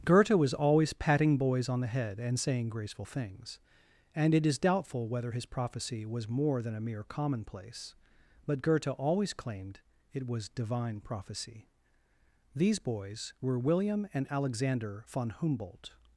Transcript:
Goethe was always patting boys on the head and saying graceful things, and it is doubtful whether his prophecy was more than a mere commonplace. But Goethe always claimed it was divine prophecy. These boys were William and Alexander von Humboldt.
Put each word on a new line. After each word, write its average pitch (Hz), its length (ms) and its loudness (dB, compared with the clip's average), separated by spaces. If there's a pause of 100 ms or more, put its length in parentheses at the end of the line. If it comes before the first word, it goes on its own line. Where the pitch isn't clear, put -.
Goethe 196 280 8
was 156 240 4
always 151 380 4
patting 151 440 4
boys 127 320 2
on 123 120 0
the 123 60 -2
head 110 320 -4
and 120 200 0
saying 120 300 0
graceful 107 360 -8
things, 101 540 -10 (560)
and 160 180 4
it 156 140 4
is 143 100 2
doubtful 180 500 0
whether 120 220 -2
his 120 160 -4
prophecy 117 640 -6
was 110 200 -4
more 131 360 0
than 113 100 -4
a 110 80 -4
mere 110 220 -6
commonplace. 117 880 -6 (540)
But 143 160 -2
Goethe 160 240 2
always 156 460 0
claimed 98 480 -10 (300)
it 131 140 -6
was 117 240 -4
divine 117 520 -4
prophecy. 107 680 -10 (880)
These 190 240 2
boys 104 640 -8
were 127 180 0
William 196 540 0
and 135 180 -2
Alexander 123 760 -2
von 120 240 -4
Humboldt. 117 640 -4 (220)